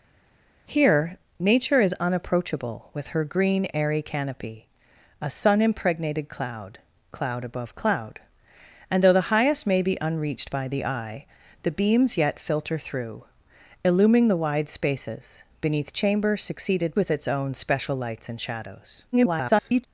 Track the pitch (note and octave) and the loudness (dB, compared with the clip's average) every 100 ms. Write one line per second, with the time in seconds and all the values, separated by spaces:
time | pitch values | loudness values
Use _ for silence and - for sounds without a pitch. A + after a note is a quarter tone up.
0 | _ _ _ _ _ _ - D4+ C#4 D3 | _ _ _ _ _ _ -2 4 6 4
1 | E3 F3+ _ _ F#3 B3 - C#4 G3 F#3 | 0 -10 _ _ 2 2 4 4 4 0
2 | F3+ F3+ - F3+ - C#3+ A#2+ A2+ - D3 | -2 -2 0 -2 0 -6 -6 -8 -10 -12
3 | - D#3+ D3 F3+ F#3+ F#3+ F#3+ D3+ D3+ D3+ | -4 -4 -2 0 2 0 -2 -2 -2 -2
4 | D3 D3 C#3 B2+ A2+ A2 _ _ _ _ | -4 -6 -4 -6 -10 -12 _ _ _ _
5 | _ _ C#3+ - G#3+ G#3 A3+ G#3+ F#3 E3 | _ _ -6 0 2 4 2 2 -2 0
6 | D#3+ D3+ C#3+ - B2 A2+ G2+ A#2 _ _ | -2 -4 -6 -8 -8 -8 -12 -18 _ _
7 | _ - C3+ B2 A#2+ B2 A#2+ - A3 D#3 | _ -6 -4 -4 -6 -8 -10 -4 -2 -2
8 | A2 - _ _ _ - - - - F#3 | -6 -16 _ _ _ -20 -20 -20 -2 4
9 | F#3 F#3 F3 G#3+ C4 D4+ G3+ F#3 F#3 F#3 | 6 6 4 2 2 2 2 0 0 -2
10 | D#3+ D#3+ D3+ B2+ - C#3 C3 C#3 G2 C3 | -2 -2 -4 -4 -6 -4 -4 -4 -2 -4
11 | A2 A#2 - _ - - F3 D3+ G3+ A#3 | -6 -12 -16 _ -20 -6 -4 0 2 4
12 | B3+ - D3 - - D3+ - D#3+ - C3+ | 4 2 0 -2 -4 -4 -2 -6 -4 -6
13 | A2+ A2+ - _ _ _ - - F#3 F3+ | -6 -10 -18 _ _ _ -20 -2 2 6
14 | G#3+ A#3+ A#3 F3 D#3 D3 D3 - D3+ C3+ | 6 6 4 2 0 -2 -2 -2 -2 -2
15 | - A2+ - - - _ D#3 D3+ C#3+ - | -6 -10 -10 -14 -16 _ -2 -2 -2 -2
16 | G3+ G#3 G#3 G#3 - D#3+ - F#3 E3+ G#3 | 0 2 0 -2 -4 -4 -2 0 0 0
17 | F3+ D3 - C#3 C#3 C3 - C#3 - C3+ | 0 0 0 -2 -2 -2 0 -2 -2 -4
18 | A#2+ A2+ - A#2 - A#2 G2+ G2+ - - | -4 -8 -10 -8 -8 -8 -10 -16 -14 -16
19 | _ B3 A#3+ D#3+ B2 G#3 - B3 - | _ 2 2 0 2 2 2 -2 0